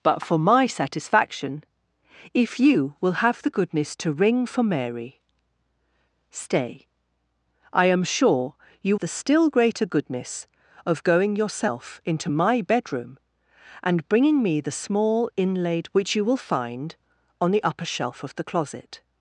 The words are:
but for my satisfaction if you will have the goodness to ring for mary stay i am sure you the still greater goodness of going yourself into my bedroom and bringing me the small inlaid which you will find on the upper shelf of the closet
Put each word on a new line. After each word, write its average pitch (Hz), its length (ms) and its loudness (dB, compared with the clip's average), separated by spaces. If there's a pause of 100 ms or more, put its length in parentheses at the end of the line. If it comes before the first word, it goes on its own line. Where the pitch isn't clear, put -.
but 147 200 2
for 165 160 0
my 233 280 4
satisfaction 151 960 -2 (720)
if - 260 0
you 190 420 4
will 185 220 0
have 233 200 -2
the 302 80 -2
goodness 160 460 -2
to 170 140 -2
ring 226 360 2
for 247 160 -2
mary 123 580 -4 (1080)
stay - 560 -6 (840)
i 180 140 4
am 185 180 4
sure 151 520 2 (260)
you 196 160 0
the 175 100 -6
still 311 440 2
greater 233 340 2
goodness 139 600 -6 (400)
of 170 160 -2
going 190 340 2
yourself 202 680 -6
into 165 240 -4
my 185 320 2
bedroom 135 580 -4 (640)
and 175 240 0
bringing 269 340 4
me 160 200 0
the 143 100 -6
small 220 640 -2
inlaid 180 580 -2
which 202 220 0
you 208 100 0
will 247 160 0
find 127 560 -4 (420)
on 175 120 2
the 208 120 2
upper 170 220 -2
shelf - 380 -6
of 139 140 -10
the 165 80 -8
closet - 580 -6 (180)